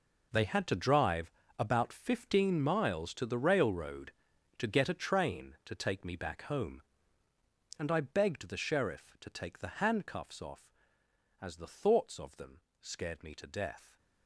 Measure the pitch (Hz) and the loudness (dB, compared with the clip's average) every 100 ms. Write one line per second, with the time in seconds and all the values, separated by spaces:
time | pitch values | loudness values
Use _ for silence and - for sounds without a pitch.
0 | _ _ _ 110 107 202 180 101 127 147 | _ _ _ 0 2 2 2 0 4 6
1 | 110 82 82 _ _ - 107 120 120 - | 6 2 -4 _ _ -6 2 2 2 -4
2 | - 240 - 196 196 170 139 202 160 82 | -2 -2 2 4 4 2 2 4 2 0
3 | 85 - 117 120 147 190 127 87 73 69 | -6 -6 -2 0 4 6 4 2 -4 -8
4 | 67 _ _ _ _ - 113 139 135 180 | -12 _ _ _ _ -6 0 2 2 -2
5 | - 196 156 92 65 - - - - 98 | 0 2 2 -2 -12 -18 -14 -4 -2 -2
6 | 90 85 80 78 - 147 87 65 _ _ | -6 -6 -6 -6 -6 -4 -4 -8 _ _
7 | _ _ _ _ _ _ _ - 147 160 | _ _ _ _ _ _ _ -6 0 0
8 | 139 202 208 143 90 98 - 151 107 67 | 0 2 2 0 -8 -6 0 0 0 -4
9 | - _ - - 87 - - - 208 226 | -14 _ -16 -8 -10 -8 -10 -2 0 0
10 | - 95 76 - 78 69 - _ _ _ | -4 -8 -8 -12 -12 -14 -20 _ _ _
11 | _ _ _ _ 92 85 82 - 202 226 | _ _ _ _ -10 -10 -14 0 4 4
12 | - - 71 - 67 67 _ _ - - | 2 -12 -12 -12 -16 -16 _ _ -14 -6
13 | 87 80 80 73 73 101 92 - - _ | -6 -6 -12 -14 -10 -4 -4 -6 -18 _
14 | _ _ | _ _